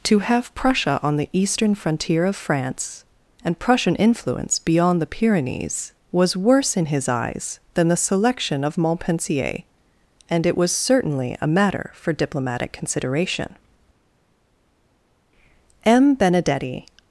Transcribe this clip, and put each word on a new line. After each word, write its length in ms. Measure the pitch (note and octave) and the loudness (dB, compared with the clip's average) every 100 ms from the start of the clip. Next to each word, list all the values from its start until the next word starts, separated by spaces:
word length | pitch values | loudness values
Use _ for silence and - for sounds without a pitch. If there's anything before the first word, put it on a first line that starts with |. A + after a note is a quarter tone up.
To 160 | - G#3 | 4 2
have 340 | G3 A#3+ - | 4 0 -2
Prussia 440 | - C4 C4 - C#3 | -2 0 2 0 0
on 140 | D3 D3 | 0 -2
the 120 | - | 0
eastern 440 | F3+ G3 - G#3+ | 0 0 0 0
frontier 500 | G3+ D#3+ D#3 - E3 | 0 -2 -4 0 0
of 100 | F3+ | 0
France, 680 | G3 - C#3+ C3 - - - _ _ _ _ | -2 -2 -2 -2 -8 -12 -12 _ _ _ _
and 160 | - E3+ | -6 -4
Prussian 360 | - B3 F#3+ | 0 2 2
influence 640 | E3 G#3+ A#3 - B2 - - | 2 2 2 -2 -6 -4 -2
beyond 420 | - E3 F3 F3 | 2 2 4 2
the 60 | D#3 | -2
Pyrenees, 840 | - A3+ G3 B2+ - - - - _ _ | -2 2 2 0 -4 -6 -8 -10 _ _
was 240 | F3+ F3+ | 0 2
worse 400 | F#3 G3+ C4+ C4+ | 2 4 4 2
in 120 | G3 D#3 | -2 0
his 200 | D3 C3 | -2 0
eyes 520 | A#2+ A#2+ - - - _ | -2 -4 -6 -10 -14 _
than 120 | - E3+ | 0 2
the 100 | E3+ | 2
selection 680 | - G3 A#3 B3 - C#3+ | 0 2 0 0 -4 -2
of 140 | C#3+ E3+ | -2 0
Montpensier; 840 | E3 E3+ - E3 - C#3+ C2 - - _ _ _ _ _ _ | 0 0 -2 -4 -2 -2 -2 -6 -14 _ _ _ _ _ _
and 200 | E3+ E3 | 0 0
it 100 | - | 0
was 140 | F3 | 0
certainly 640 | - - C4 - C#3 B2 - | 0 2 2 2 -4 -4 -4
a 80 | D3+ | 0
matter 440 | E3+ G3+ - - | 2 2 -2 -10
for 200 | - - | -8 -6
diplomatic 600 | D#3 C#3 D3 C3 B2 - | -2 -4 -4 -4 -6 -8
consideration. 840 | - - - B2+ C#3 A#2+ - - - _ _ _ _ _ _ _ _ _ _ _ _ _ _ _ _ _ _ _ _ _ _ | -8 -6 -4 -2 -2 -2 -6 -8 -12 _ _ _ _ _ _ _ _ _ _ _ _ _ _ _ _ _ _ _ _ _ _
M. 300 | G#3+ A#3+ C#4+ | 2 6 6
Benedetti 720 | C4+ F#3 F3 E3+ C#3 C3 B2+ - _ _ | 4 4 4 2 -2 -4 -10 -14 _ _